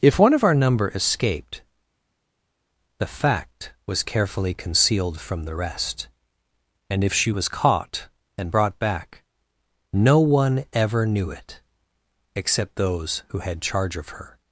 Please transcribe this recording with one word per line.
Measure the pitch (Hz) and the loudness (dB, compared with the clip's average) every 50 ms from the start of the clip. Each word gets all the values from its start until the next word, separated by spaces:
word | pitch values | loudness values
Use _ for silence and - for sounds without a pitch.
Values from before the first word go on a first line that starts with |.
If | - 143 - | 6 6 6
one | - 196 240 311 | 8 6 6 6
of | 294 226 | 4 4
our | 185 156 | 4 4
number | 139 135 131 127 110 101 - | 4 4 2 2 2 0 -2
escaped, | - 95 - - - - - 110 85 - - _ - - _ _ _ _ _ _ _ _ _ _ _ _ _ _ _ _ _ _ _ _ _ _ _ _ _ _ _ _ | -2 -4 -2 -2 -2 0 -2 -2 -2 -4 -8 _ -20 -20 _ _ _ _ _ _ _ _ _ _ _ _ _ _ _ _ _ _ _ _ _ _ _ _ _ _ _ _
the | 101 | -8
fact | - - - - 143 123 87 - - _ _ - - - _ _ | -8 -4 0 0 0 0 0 -4 -12 _ _ -18 -18 -18 _ _
was | - 98 - - | -6 -6 -4 -6
carefully | - - 113 104 98 - 101 95 92 87 | -2 -2 -2 -2 0 -2 -4 -2 -2 -4
concealed | - - 90 82 - - - 113 98 92 90 82 | -4 -8 -2 0 2 2 2 2 0 -2 -4 -6
from | 80 - - 95 85 78 | -8 -8 -8 -8 -6 -6
the | 78 80 | -8 -6
rest, | 82 90 85 - - - - - - - - _ _ _ _ _ _ _ _ _ _ _ _ _ _ _ _ | -6 -6 -6 -6 -8 -8 -8 -8 -12 -14 -16 _ _ _ _ _ _ _ _ _ _ _ _ _ _ _ _
and | 98 98 98 | -2 0 0
if | 98 - | 0 0
she | - - 120 | 0 0 0
was | 104 98 87 - | 0 -2 -4 -6
caught | - - - 139 107 85 - _ - - - - _ _ _ _ _ - | -2 2 2 2 2 2 -2 _ -12 -14 -14 -14 _ _ _ _ _ -8
and | 95 | -6
brought | 87 87 107 107 101 101 | 0 0 2 2 0 -2
back, | _ 113 107 95 85 - _ - - _ _ _ _ _ _ _ _ _ _ _ _ _ _ | _ -4 -2 -2 -4 -8 _ -20 -20 _ _ _ _ _ _ _ _ _ _ _ _ _ _
no | - 98 107 127 143 156 | 0 4 6 6 6 6
one | 160 151 143 139 135 135 131 131 - _ - | 6 4 4 4 4 2 0 -2 -4 _ 0
ever | 117 110 104 117 117 110 | 0 0 2 2 0 0
knew | 110 104 101 92 98 | 2 0 0 -2 -4
it, | - - - - - - _ _ _ _ _ _ _ _ _ _ _ _ _ _ _ | -6 -10 -14 -20 -20 -20 _ _ _ _ _ _ _ _ _ _ _ _ _ _ _
except | 98 - - - - 101 - _ | -8 -4 -2 -2 -2 -2 -4 _
those | - 98 92 90 85 80 78 - - - _ | -2 0 0 0 -2 -4 -6 -8 -8 -8 _
who | - 98 | -8 -6
had | - - 85 82 | -4 -6 -6 -6
charge | - - - 98 95 92 - | -6 -4 -2 -2 -2 -2 -4
of | 85 76 - | -8 -10 -12
her. | - - - - - _ _ _ | -16 -16 -18 -18 -20 _ _ _